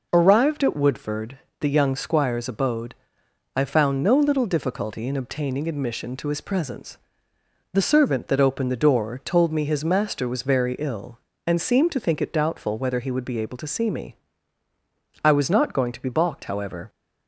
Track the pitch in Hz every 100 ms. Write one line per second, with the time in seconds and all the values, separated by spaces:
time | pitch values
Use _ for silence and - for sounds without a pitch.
0 | _ 175 175 214 277 302 269 147 143 123
1 | - 107 113 131 _ _ 147 143 143 127
2 | - 156 135 120 120 110 135 117 120 -
3 | _ _ _ _ _ 131 139 156 143 139
4 | 165 269 294 277 220 165 131 - 110 107
5 | 123 143 127 - 143 131 160 147 127 113
6 | 113 131 147 147 - 98 123 107 - -
7 | _ _ _ _ _ _ _ 196 190 202
8 | 254 131 - 139 139 131 127 123 147 127
9 | 110 131 - 175 170 156 147 147 156 190
10 | 208 - 123 123 135 131 123 - 147 107
11 | 101 117 _ _ - 170 - 247 339 254
12 | - 156 - 156 151 - 110 110 131 123
13 | 123 127 127 120 110 123 151 - 226 160
14 | 113 - _ _ _ _ _ _ _ _
15 | _ _ 151 147 135 202 294 - 123 -
16 | 131 123 170 139 - 101 101 87 107 _
17 | _ _